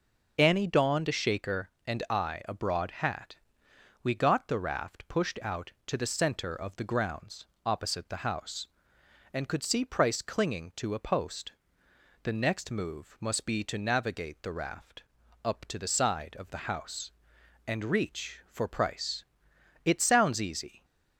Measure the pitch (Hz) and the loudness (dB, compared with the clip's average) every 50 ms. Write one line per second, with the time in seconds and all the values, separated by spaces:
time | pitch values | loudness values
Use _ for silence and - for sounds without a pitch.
0 | _ _ _ _ _ _ _ - 151 160 175 196 202 175 - 151 135 139 143 156 | _ _ _ _ _ _ _ 6 6 6 6 4 2 4 4 6 6 6 4 2
1 | 160 147 - - - 120 104 101 - 101 98 95 92 - _ _ _ - 117 120 | 2 0 -2 2 2 2 2 2 0 -2 -2 -2 -4 -8 _ _ _ -4 -4 -4
2 | - - 113 104 87 80 78 - - - 107 - - 98 87 85 87 104 - - | -2 0 0 0 0 -2 -4 -6 -8 -8 -6 -2 0 2 2 2 0 -2 -2 -2
3 | - 143 98 - - _ - _ _ _ _ _ _ _ - - - - _ _ | -2 -2 -2 -4 -12 _ -20 _ _ _ _ _ _ _ -20 -20 -20 -20 _ _
4 | - 123 117 104 131 139 190 247 - - 139 104 90 80 71 69 - - - - | -2 -2 2 4 6 4 4 4 2 -2 -4 -2 0 -2 -2 -4 -6 -8 -14 -18
5 | - _ - 165 175 - - - 107 110 90 87 87 - _ _ _ - - 120 | -18 _ 0 0 0 0 -4 -6 -4 -4 -4 -4 -8 -12 _ _ _ -6 -4 -2
6 | 120 - - - 170 151 127 - - 87 82 - 87 98 - - 110 104 117 120 | -2 -4 0 0 0 0 0 -2 -4 -6 -6 -4 -6 -8 -6 -6 -4 0 2 2
7 | 110 90 78 - - - - - - _ _ _ _ 113 107 - - - - - | 2 0 -2 -8 -10 -14 -16 -16 -18 _ _ _ _ 0 0 0 0 -4 -4 -6
8 | - _ - - - 120 92 78 - - - - - _ _ _ _ _ _ _ | -6 _ -10 -4 -2 -2 -2 -2 -6 -8 -10 -10 -10 _ _ _ _ _ _ _
9 | _ _ - _ _ - - 135 135 - - 151 - - - 240 254 - - - | _ _ -20 _ _ -6 -6 -6 -2 -2 -2 -4 0 0 0 0 0 0 4 4
10 | 151 120 113 - - - - - 214 160 110 85 82 98 _ - - 107 104 107 | 4 4 4 0 -6 -4 0 2 2 2 0 -2 -6 -10 _ -6 -2 -2 -2 -4
11 | - - 190 139 85 85 - - - - _ _ _ _ _ _ _ _ _ _ | 0 0 0 0 0 -4 -8 -12 -12 -14 _ _ _ _ _ _ _ _ _ _
12 | _ _ _ _ _ 120 110 110 117 143 190 - - - 120 104 92 82 78 76 | _ _ _ _ _ -2 -2 2 2 2 0 0 -6 -4 -4 -2 -2 -4 -6 -10
13 | 73 - - _ 107 110 110 - - - 113 107 104 - - 107 101 110 120 131 | -12 -16 -12 _ -4 -2 -2 -2 -2 0 0 0 0 -2 -4 -2 0 2 0 2
14 | 120 113 101 - 85 76 73 _ - 98 82 82 73 67 - - - _ _ - | 0 -2 -4 -4 -6 -8 -8 _ -8 -6 -4 -4 -4 -6 -8 -12 -16 _ _ -20
15 | - _ _ _ _ - - _ - 113 107 - - - - 92 98 90 - - | -20 _ _ _ _ -20 -20 _ -4 -4 -4 -4 -8 -10 -10 -6 -4 -2 2 2
16 | 135 113 92 78 76 - - - 95 - - 87 - - 98 78 - - - - | 2 2 2 -2 -6 -10 -12 -14 -12 -10 -10 -8 -4 -4 -4 -4 -6 -10 -10 -10
17 | - - _ _ _ _ - - - - _ _ _ - 110 113 104 110 160 220 | -12 -12 _ _ _ _ -20 -20 -20 -20 _ _ _ -6 -4 -4 0 2 2 2
18 | - - - - - - - - - _ _ - 113 101 - - 110 71 - - | 2 0 -4 -10 -10 -10 -12 -16 -20 _ _ -2 -2 -2 2 2 2 2 2 -6
19 | - - - - - _ _ _ _ _ _ _ _ - _ _ _ 165 175 - | -6 -6 -6 -8 -10 _ _ _ _ _ _ _ _ -20 _ _ _ 2 4 4
20 | - - 240 240 220 156 117 107 107 87 80 - - - - - _ _ _ _ | 6 6 8 8 8 6 4 0 -2 -2 -2 -6 -8 -10 -16 -20 _ _ _ _
21 | _ _ _ | _ _ _